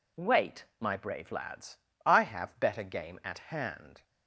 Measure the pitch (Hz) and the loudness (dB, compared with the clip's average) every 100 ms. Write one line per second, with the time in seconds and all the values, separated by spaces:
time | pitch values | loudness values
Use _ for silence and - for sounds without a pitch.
0 | _ - 185 226 95 - - _ 107 98 | _ -6 4 4 4 -10 -20 _ -4 -4
1 | 104 71 - 80 - - - - _ _ | -4 -8 -6 -8 -6 -12 -16 -20 _ _
2 | 156 185 185 101 92 _ 117 113 98 92 | 6 6 4 -6 -8 _ 0 2 -6 -6
3 | 80 92 95 85 - 160 117 - 76 - | -8 -10 -10 -10 -8 -6 -4 -6 -16 -20
4 | _ _ | _ _